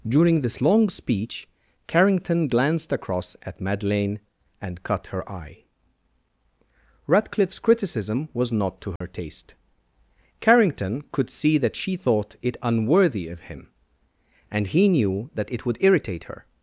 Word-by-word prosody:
During 160 +6 +4
this 120 -2 -3
long 210 - +5
speech, 115 - -3 0.4
Carrington 170 -2 +3
glanced 140 +7 +1
across 90 -8 -3
at - - -12
Madeleine, 100 +1 -2 0.4
and 90 -2 -9
cut 100 -4 -3
her 95 -1 -7
eye. 90 -6 -13 1.4
Ratcliffe's 200 -2 +1
criticism 155 - +1
was 125 0 -2
not 100 -5 -2
to 100 - -7
her 90 0 -9
taste. 90 -4 -10 0.8
Carrington 160 - +3
could 135 -4 -2
see 155 0 +3
that 120 -6 -1
she 190 -2 -3
thought 110 - -1
it 125 0 -3
unworthy 115 - +2
of 85 0 -12
him, - - -15 0.8
and 105 -1 -1
he 190 - +4
knew 110 - 0
that 105 +2 -5
it 120 - -6
would 120 -2 -1
irritate 140 - +2
her. - - -14
120 Hz, 135 wpm, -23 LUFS, 100-165 Hz, 1.4 s, long